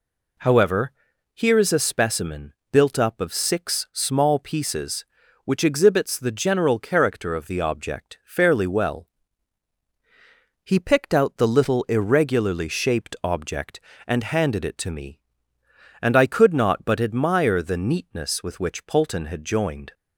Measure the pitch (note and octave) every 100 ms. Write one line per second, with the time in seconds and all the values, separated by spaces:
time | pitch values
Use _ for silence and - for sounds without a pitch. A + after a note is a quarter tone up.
0 | _ _ _ _ B2+ A#2+ F#2+ F#2+ C3+ _
1 | _ _ _ - A3+ A3+ G3 D#3+ - -
2 | A2 - E2+ D2+ D2 _ _ C#3 C#3+ -
3 | A2+ _ F2 - - E3+ - - - -
4 | - C3+ D3 D3 - D#3 C#3+ D2+ C#2+ -
5 | - _ _ _ - C3+ D#3+ C#3 G3+ F#3+
6 | - - B2 A2 F#3+ F#3+ D#3+ A2+ - F3
7 | A#2+ - F2 E2 - F2+ D#2+ D2+ D#2 C#2+
8 | _ - _ - F3 C3 F#2 G2+ F2+ D2
9 | _ _ _ _ _ _ _ _ _ _
10 | _ _ _ _ _ _ - F#3 - C#4+
11 | - D3+ C#3 - A2+ B2 C3+ B2+ - A2+
12 | G2+ C#3+ D3 B2 G#2 E2+ D#2+ - C3 A#2+
13 | - - F2 F2 D2+ D2 C#2+ - - -
14 | - B2 A2 D#3+ D#3 G#2 D#2 - F#2+ D2+
15 | C#2 - _ _ _ _ _ _ - _
16 | A#2 B2+ C3+ - A3 D#3 G#2 - - G#2+
17 | A#2 A#2 D#3 F#3 C#3 F#2 E2+ F2 G2 F3
18 | - E2+ D2 - F2+ - F2 - - D3+
19 | D#3 F2 D#2 E2 D#2 G#2+ G2 C#2+ C#2 _
20 | _